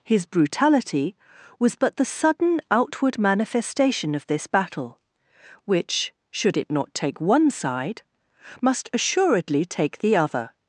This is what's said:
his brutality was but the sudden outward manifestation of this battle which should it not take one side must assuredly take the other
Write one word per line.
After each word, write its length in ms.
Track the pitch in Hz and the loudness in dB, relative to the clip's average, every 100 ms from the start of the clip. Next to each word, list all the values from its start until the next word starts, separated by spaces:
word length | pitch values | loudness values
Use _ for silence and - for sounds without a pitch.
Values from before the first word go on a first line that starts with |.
his 220 | - 220 | 2 0
brutality 880 | 170 180 147 - 294 285 - 147 147 - _ - - - | 2 0 0 2 4 4 2 -2 -4 -6 _ -20 -20 -2
was 160 | 240 | -2
but 220 | - 254 - | 2 -2 0
the 80 | |
sudden 560 | 269 - 311 311 339 330 _ | -4 0 0 2 0 0 _
outward 460 | 220 254 - 269 247 | 0 0 0 -2 2
manifestation 960 | 202 196 220 240 - - 269 - 156 | 0 2 0 -2 -4 0 0 0 -4
of 100 | 147 - | -4 -2
this 200 | 151 - | -4 0
battle 520 | 196 185 - 120 - _ _ _ _ - - | -2 -2 -8 -12 -14 _ _ _ _ -20 -16
which 460 | - 180 - - - _ _ | -2 -2 0 -6 -6 _ _
should 260 | - 214 160 | -2 0 0
it 140 | - | -2
not 220 | 147 - | -4 -4
take 260 | - 147 - | -4 -6 -4
one 300 | 165 269 311 | 0 4 2
side 520 | - 139 127 139 226 _ _ _ _ - - | 0 -6 -6 -8 -10 _ _ _ _ -20 -2
must 260 | 262 254 - | -2 -2 -4
assuredly 680 | 240 - - 381 208 - 143 | -4 -2 0 2 2 2 -2
take 340 | 180 - 151 - | -2 -2 -4 0
the 180 | 214 202 | 2 2
other 340 | 151 131 113 _ | 2 -2 -8 _